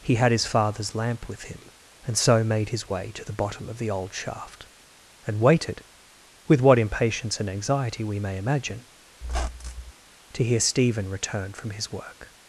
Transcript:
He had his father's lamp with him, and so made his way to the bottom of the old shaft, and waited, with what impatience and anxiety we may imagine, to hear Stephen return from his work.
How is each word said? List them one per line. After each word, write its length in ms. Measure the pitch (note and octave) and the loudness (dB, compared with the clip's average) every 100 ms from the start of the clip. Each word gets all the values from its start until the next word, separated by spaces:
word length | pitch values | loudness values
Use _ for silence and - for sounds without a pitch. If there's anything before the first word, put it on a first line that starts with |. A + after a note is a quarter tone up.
He 140 | - | 2
had 160 | A#2 B2 | 4 4
his 160 | A#2 - | 4 2
father's 480 | A#2 G#2+ G#2 G#2 | 2 2 -2 -6
lamp 340 | A2 A2+ A#2 - | -4 -4 -4 -8
with 140 | G#2 | -12
him, 260 | - - - - - - | -12 -16 -18 -20 -20 -12
and 120 | - A2 | -4 2
so 260 | - A2+ | 6 6
made 260 | A2 A2 G#2+ | 4 0 -2
his 200 | A2 - | -4 -4
way 220 | F#2 G#2 | -6 -6
to 120 | - | -10
the 140 | - G2+ | -10 -4
bottom 320 | G#2 - G#2+ | -4 -4 -10
of 80 | A#2 | -6
the 140 | A2+ | -4
old 220 | F#2+ F#2 | -4 -6
shaft, 540 | - - A2+ - - - - - - - - - | -8 -10 -10 -12 -16 -20 -20 -20 -20 -20 -10 -6
and 160 | G#2+ | 4
waited, 420 | A#2+ E3 - - - - - - - - - | 6 6 2 -8 -14 -20 -20 -20 -20 -20 4
with 140 | D3 | 6
what 180 | C3 B2 | 8 8
impatience 600 | G#2+ - A#2 - G#2+ - | 6 2 0 0 -6 -4
and 100 | G#2 | -4
anxiety 520 | G2 G#2 C#3 B2 - | -4 -2 -2 -2 -4
we 160 | G#2+ G2+ | -4 -4
may 200 | G2+ F#2+ | -4 -4
imagine, 480 | G#2+ C#3+ - G2 - - - - - - - - - - - - - - - | 0 -2 -2 -12 -16 -20 -20 -12 -4 -2 -2 -6 -14 -14 -18 -20 -20 -20 -14
to 120 | - | -4
hear 160 | A#2 A2+ | 0 2
Stephen 500 | - - B2 A2 F#2+ | 2 2 2 2 -4
return 420 | F#2+ - G#2+ F#2+ | -6 -6 -6 -6
from 200 | - A2 | -8 -10
his 200 | G#2 - | -8 -8
work. 420 | G2 - - - - | -8 -12 -18 -20 -20